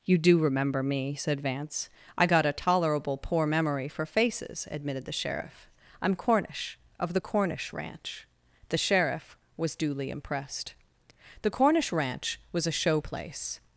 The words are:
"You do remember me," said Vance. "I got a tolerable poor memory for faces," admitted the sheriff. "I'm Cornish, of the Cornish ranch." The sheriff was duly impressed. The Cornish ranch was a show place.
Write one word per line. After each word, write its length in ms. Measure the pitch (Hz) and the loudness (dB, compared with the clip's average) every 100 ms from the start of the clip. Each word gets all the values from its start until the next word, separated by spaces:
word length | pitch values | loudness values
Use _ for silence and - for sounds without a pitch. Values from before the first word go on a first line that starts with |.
"You 120 | - 180 | 4 4
do 220 | 170 175 | 8 6
remember 440 | 156 135 139 135 | 6 2 2 2
me," 320 | 135 139 135 | 0 0 -2
said 260 | 143 - 143 | -4 -2 -2
Vance. 480 | 143 131 151 - - - - - | -2 -4 -6 -8 -8 -14 -14 0
"I 80 | |
got 200 | 175 165 | 4 4
a 80 | 151 | 4
tolerable 640 | - - 180 165 151 147 135 | 0 2 2 2 0 -2 -6
poor 280 | - 170 | -2 0
memory 420 | 151 156 156 139 139 | 2 2 0 -2 -4
for 180 | - | -6
faces," 640 | 160 220 233 - - - - | -2 2 2 -2 -10 -10 -8
admitted 340 | 147 143 135 | -6 -4 -6
the 60 | - | -6
sheriff. 560 | - - - - - - _ - - | -6 -4 -4 -8 -14 -20 _ -20 -4
"I'm 140 | 190 | -2
Cornish, 600 | 185 - 220 - - - - _ - | 0 2 2 2 -8 -10 -12 _ -6
of 140 | 165 | -2
the 80 | 180 | -2
Cornish 520 | - 208 190 139 - | 0 0 0 -2 -8
ranch." 540 | - 160 - - - - _ _ _ - | -8 -10 -12 -12 -14 -18 _ _ _ -6
The 80 | 165 | -4
sheriff 580 | - 190 151 123 - - _ - | 2 2 2 -2 -8 -20 _ -4
was 200 | 160 - | -4 -2
duly 340 | 156 139 135 | -2 -2 -4
impressed. 640 | 143 - 139 139 - - - _ _ _ _ - - | -8 -6 -6 -6 -10 -12 -16 _ _ _ _ -20 -4
The 80 | 214 | -4
Cornish 420 | - 277 320 - | 4 6 6 2
ranch 480 | 165 131 135 - - - | 0 -2 -4 -8 -8 -6
was 140 | 175 160 | -2 -2
a 60 | |
show 280 | - 170 156 | 0 2 2
place. 640 | - - - - - - _ | 0 -8 -8 -10 -12 -12 _